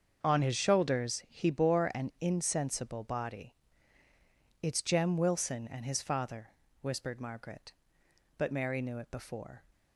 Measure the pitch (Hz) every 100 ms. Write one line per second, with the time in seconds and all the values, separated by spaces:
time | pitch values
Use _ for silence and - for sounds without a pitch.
0 | _ _ 156 151 139 120 - 196 147 127
1 | 120 - - - 175 139 160 170 170 131
2 | 135 _ 175 180 - 160 139 - 120 117
3 | 107 123 117 107 117 _ _ _ _ _
4 | _ _ _ _ _ _ 160 - - 170
5 | 170 170 175 175 - 123 117 127 120 131
6 | - 135 127 117 110 _ _ _ 139 127
7 | 135 120 120 117 - - - _ _ _
8 | _ _ _ - 143 139 131 131 127 120
9 | 117 123 - 113 98 - _ _ _